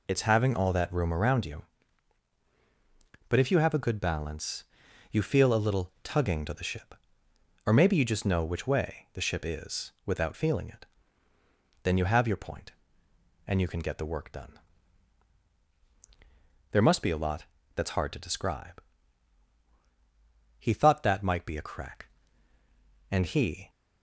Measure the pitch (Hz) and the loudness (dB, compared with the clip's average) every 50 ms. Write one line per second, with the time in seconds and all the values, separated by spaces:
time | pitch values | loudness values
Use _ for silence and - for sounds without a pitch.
0 | _ - 95 - - 113 110 113 123 135 120 - 95 92 90 90 87 - 90 87 | _ -4 -4 -2 2 4 4 4 4 2 2 2 2 2 2 2 0 0 0 0
1 | 85 82 85 82 101 123 135 123 95 - 73 80 - _ _ _ _ _ _ _ | 0 0 0 2 2 2 2 0 0 -4 -10 -12 -14 _ _ _ _ _ _ _
2 | _ _ _ _ _ _ _ _ _ _ _ _ _ _ _ _ _ _ _ _ | _ _ _ _ _ _ _ _ _ _ _ _ _ _ _ _ _ _ _ _
3 | - _ - _ _ _ 120 120 135 - 196 160 156 160 - 147 - 123 110 104 | -20 _ -20 _ _ _ 2 2 4 4 4 4 4 4 0 0 0 -2 -2 0
4 | - 87 80 76 76 76 76 76 - - - - - _ _ _ - - - - | -2 -2 -2 -2 -4 -6 -8 -8 -8 -10 -10 -12 -16 _ _ _ -20 -20 -20 -20
5 | - _ - 110 101 - - 139 135 127 117 110 104 107 98 95 90 - _ _ | -20 _ -2 -2 0 2 4 4 6 6 4 2 0 0 0 0 -2 -4 _ _
6 | _ - - 151 131 104 85 78 76 78 78 - - - - - - _ - _ | _ -2 -2 0 0 0 -2 -2 -2 -6 -8 -8 -8 -10 -10 -10 -14 _ -20 _
7 | _ _ _ _ _ _ _ _ _ _ _ _ _ 107 107 127 175 196 202 160 | _ _ _ _ _ _ _ _ _ _ _ _ _ 4 6 6 6 6 4 2
8 | 131 110 110 - - 101 90 82 80 80 87 - - 127 139 127 90 - - - | 2 0 -2 -2 0 0 0 0 0 -2 -4 -6 -2 -2 0 0 0 -4 -8 -18
9 | - _ _ 92 - - - 82 - 82 82 73 - - - - - - _ _ | -20 _ _ -6 -4 -4 -4 -4 -4 -6 -6 -6 -8 -10 -10 -10 -10 -12 _ _
10 | _ - 92 - 82 78 - - - 160 143 90 85 82 - - - _ _ _ | _ -4 -2 -2 -2 -4 -2 -2 -2 -2 -2 -2 -6 -10 -14 -18 -20 _ _ _
11 | _ _ _ _ _ _ _ _ _ _ _ _ _ _ _ _ _ 92 92 92 | _ _ _ _ _ _ _ _ _ _ _ _ _ _ _ _ _ 2 2 2
12 | 90 92 113 120 120 117 98 - - - - - - - - _ _ _ _ _ | 2 4 2 2 2 2 -2 -4 -6 -14 -14 -14 -16 -20 -20 _ _ _ _ _
13 | _ _ _ _ _ _ _ _ _ - 101 95 92 82 - 85 80 - 73 - | _ _ _ _ _ _ _ _ _ -2 0 0 0 0 -2 -4 -4 -6 -6 -6
14 | 78 78 82 76 - - - 69 67 - - - _ _ _ _ _ _ _ _ | -6 -6 -6 -6 -8 -10 -16 -16 -16 -16 -20 -20 _ _ _ _ _ _ _ _
15 | _ _ _ _ _ _ _ _ _ _ _ _ _ _ _ _ _ _ _ _ | _ _ _ _ _ _ _ _ _ _ _ _ _ _ _ _ _ _ _ _
16 | - _ - _ - - _ _ _ _ _ _ _ _ - 104 107 - 180 - | -20 _ -20 _ -20 -20 _ _ _ _ _ _ _ _ 2 6 6 6 4 4
17 | - 95 80 78 78 76 76 78 - _ _ _ _ _ _ - 82 - - 87 | 0 -2 -2 -2 -2 -4 -4 -6 -10 _ _ _ _ _ _ -6 -6 -2 -2 -2
18 | 76 73 - 76 - 87 - - - 95 76 62 - - - - _ _ _ _ | -2 -2 -6 -12 -10 -10 -8 -4 -4 -4 -4 -6 -12 -18 -20 -20 _ _ _ _
19 | _ _ _ _ _ _ _ _ _ _ _ _ _ _ _ _ _ _ _ _ | _ _ _ _ _ _ _ _ _ _ _ _ _ _ _ _ _ _ _ _
20 | _ _ _ _ _ _ _ _ _ _ _ _ - 120 107 - - 151 147 - | _ _ _ _ _ _ _ _ _ _ _ _ 0 0 0 6 4 4 4 4
21 | - 107 95 95 101 95 90 87 - - 78 76 - - - - 69 65 - _ | 2 0 0 2 0 -2 -2 -2 -4 -6 -8 -8 -10 -10 -12 -12 -12 -14 -14 _
22 | - _ _ _ _ _ _ _ _ _ _ _ _ _ _ _ _ _ _ _ | -20 _ _ _ _ _ _ _ _ _ _ _ _ _ _ _ _ _ _ _
23 | _ _ 98 95 90 - - 156 123 85 73 - - - _ _ _ _ _ _ | _ _ -2 -2 -2 0 0 0 0 0 -2 -8 -16 -20 _ _ _ _ _ _